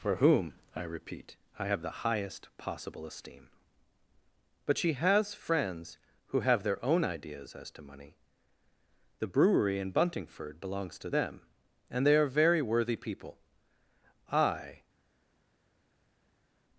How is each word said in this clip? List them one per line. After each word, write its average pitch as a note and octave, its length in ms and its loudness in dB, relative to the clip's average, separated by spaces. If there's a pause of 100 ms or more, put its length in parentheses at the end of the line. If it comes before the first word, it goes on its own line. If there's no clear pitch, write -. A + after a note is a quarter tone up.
"For G2+ 140 2
whom, A2 400 4 (200)
I E2+ 60 -4
repeat, E2 560 -8 (220)
I G2+ 80 -2
have F#2+ 160 0
the - 180 -6
highest G#2+ 560 -2
possible E2 480 -6
esteem. C#2 460 -14 (1120)
But C#3+ 140 2
she E3 140 0
has F#3+ 420 2
friends F#2 640 -4 (300)
who C3+ 100 0
have A2+ 240 2
their G2+ 200 -2
own D3+ 200 2
ideas D2+ 500 -6
as C#2+ 160 -12
to - 140 -14
money. C#2+ 340 -16 (1000)
The A2 80 -2
brewery A#2 520 4
in F#2+ 140 -4
Buntingford F2 680 -2
belongs F#2+ 380 -6
to F2 140 -8
them, G#2 320 -2 (500)
and B2+ 160 0
they D3 80 6
are D3+ 120 4
very D#3 360 4
worthy A#2 320 2
people. G2 440 -8 (920)
I D#2+ 520 0 (2000)